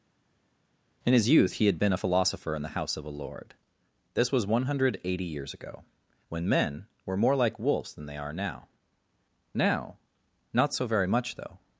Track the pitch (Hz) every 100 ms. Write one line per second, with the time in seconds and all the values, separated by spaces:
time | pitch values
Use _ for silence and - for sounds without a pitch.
0 | _ _ _ _ _ _ _ _ _ _
1 | - 127 107 151 92 - 104 85 104 92
2 | 92 90 92 85 - 78 76 - 78 -
3 | 73 73 71 71 - - _ _ _ _
4 | _ - 123 131 101 113 131 143 131 110
5 | 92 90 90 73 69 - - - - _
6 | _ _ _ 82 87 147 90 71 - _
7 | - 95 117 139 120 - 120 104 - -
8 | 73 73 73 82 98 62 - _ _ _
9 | _ _ _ _ _ 110 185 104 85 -
10 | _ _ _ _ _ 117 143 - 120 110
11 | 92 117 120 - - 90 _